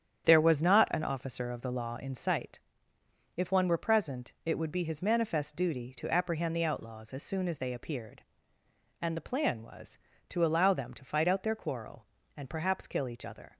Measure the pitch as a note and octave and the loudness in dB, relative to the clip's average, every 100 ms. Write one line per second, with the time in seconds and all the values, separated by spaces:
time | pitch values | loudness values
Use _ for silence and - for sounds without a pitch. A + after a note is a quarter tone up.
0 | _ _ - D#3+ D#3+ D3 E3+ G#3 - D#3 | _ _ 6 8 8 4 6 6 4 0
1 | - C3+ C3 - B2 A#2+ B2+ B2 A#2 A#2+ | -2 -4 -6 -4 -4 -4 -4 -4 -4 -6
2 | C3+ C3 - D3+ - - _ _ _ _ | -6 -4 -2 -2 -4 -18 _ _ _ _
3 | _ _ _ - F3+ F#3 F#3 E3+ - A3 | _ _ _ -4 2 4 4 2 4 2
4 | G3+ B2+ B2 _ - C3+ D#3+ F3 D#3+ D3+ | 2 -6 -8 _ -2 0 0 -2 -2 -2
5 | G3 A#3 A3 D#3 C#3+ - F3+ C3 A#2+ - | 0 2 2 0 -2 -2 -2 -2 -6 -6
6 | - E3 - D#3 E3 E3 E3 C#3+ A2+ A2 | 0 0 0 -2 -2 0 0 -2 -6 -12
7 | A2 C3+ - F#3+ F3+ D#3 B2+ B2 - C#3 | -8 -6 -2 -2 -2 -2 -4 -4 -4 -6
8 | A2 B2 _ _ _ _ _ _ _ _ | -6 -16 _ _ _ _ _ _ _ _
9 | E3 D#3+ - C4 C#4 A2+ A2+ F2+ - - | -4 -4 -4 -2 0 -2 -8 -14 -14 -16
10 | _ _ _ F3 E3 D#3+ F#3+ D#3+ A#2+ B2 | _ _ _ 0 2 4 4 2 -2 -10
11 | - D3+ E3 G3 A3 A3 - B2+ A2 - | -4 0 2 2 -2 -2 -4 -4 -6 -14
12 | _ _ _ - C3+ D#3+ F3 F#3+ - D#3+ | _ _ _ -12 -8 -4 -2 -2 -2 -2
13 | B2+ A#2 A2 G#2+ - | -2 -6 -10 -12 -16